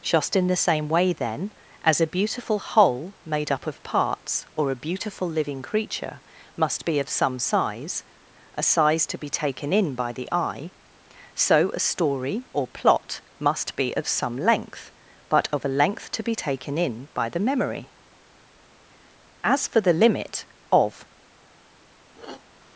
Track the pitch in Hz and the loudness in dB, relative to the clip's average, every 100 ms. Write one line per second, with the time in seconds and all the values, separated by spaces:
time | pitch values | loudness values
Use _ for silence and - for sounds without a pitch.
0 | - 160 - 185 180 180 - 156 151 165 | 2 0 2 0 2 2 2 0 2 2
1 | 185 165 120 117 202 - - - 165 156 | 2 0 -4 -4 -8 -10 -20 -2 0 2
2 | 160 180 208 - - 208 - - 175 123 | 0 0 -2 -4 -4 -4 2 4 6 4
3 | 175 - 160 151 147 139 - - - 208 | -8 -14 -4 -4 0 -2 -2 -8 -2 0
4 | 123 - - - - - 139 131 147 185 | 0 -2 -6 -8 -6 -2 -2 -2 -4 -6
5 | 214 - 175 156 147 135 127 214 214 - | -6 -4 -4 -2 -4 -6 -2 -4 -2 -8
6 | - - - - - - 156 - - 147 | -8 -10 -20 -20 -18 -2 -2 0 0 0
7 | 139 - 143 127 - 202 123 104 151 - | -2 0 0 0 -2 0 0 -6 -8 -10
8 | - - _ - - - 147 - 151 160 | -12 -20 _ -20 -12 -4 0 4 4 2
9 | - 147 147 - 147 131 147 196 175 123 | -2 -6 -6 -4 -4 -4 0 2 2 -2
10 | 120 120 - 175 135 107 165 - _ _ | -4 -6 -2 -2 -2 -4 -12 -14 _ _
11 | _ - - - - 156 185 - - - | _ -20 -16 -4 4 4 4 0 -2 0
12 | 160 139 131 214 254 143 127 - 117 110 | 0 0 -2 -4 -4 -4 -4 2 4 4
13 | - - - - 147 156 - - 127 - | 0 -14 -14 0 0 0 -6 -2 -2 -2
14 | - - 127 120 185 175 - - - - | -2 -2 -2 0 2 2 -2 -14 -20 -20
15 | - - - 117 - 143 143 135 160 - | -20 -20 0 2 2 -2 0 2 0 0
16 | - - - 220 - 135 - 147 165 113 | -8 -6 -4 -2 -2 -4 -2 -2 -2 -4
17 | 139 - 117 170 214 277 139 110 123 - | -6 -4 -2 0 0 0 -2 -4 -10 -20
18 | - - _ _ _ _ _ _ _ - | -20 -20 _ _ _ _ _ _ _ -20
19 | - _ - _ 185 277 - 226 185 160 | -20 _ -20 _ 0 0 2 2 4 6
20 | 226 139 - - - - _ 175 107 - | 6 4 -4 -10 -12 -20 _ 4 4 -2
21 | - _ _ _ - _ _ _ _ _ | -20 _ _ _ -20 _ _ _ _ _
22 | _ - - 262 _ - - | _ -18 -16 -16 _ -20 -20